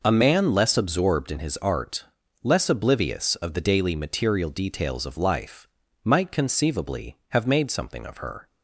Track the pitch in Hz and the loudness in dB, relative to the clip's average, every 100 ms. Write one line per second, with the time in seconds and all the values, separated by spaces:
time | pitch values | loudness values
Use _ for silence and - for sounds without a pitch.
0 | 110 110 131 175 190 98 110 - 95 85 | 4 6 6 4 4 4 4 2 0 0
1 | 95 80 69 73 78 - 98 80 58 - | 2 2 -2 -6 -6 -4 -2 -2 -4 -10
2 | - _ _ _ 117 185 - 123 110 131 | -12 _ _ _ 0 2 2 2 2 2
3 | 76 - - - 85 80 90 98 90 78 | 0 -2 -4 -4 -4 -2 2 2 2 -2
4 | 76 - 113 101 82 71 95 - 73 64 | -4 -2 0 0 -2 -4 -6 -4 -4 -4
5 | 69 76 92 76 - - _ _ _ _ | -8 -2 0 0 -6 -20 _ _ _ _
6 | 107 147 185 - 135 - 156 117 73 62 | 2 2 2 -2 -2 0 0 0 -6 -8
7 | 55 - _ 120 117 143 139 - 60 60 | -10 -16 _ -2 2 0 0 -6 -8 -10
8 | - - 65 - - _ | -12 -12 -12 -12 -18 _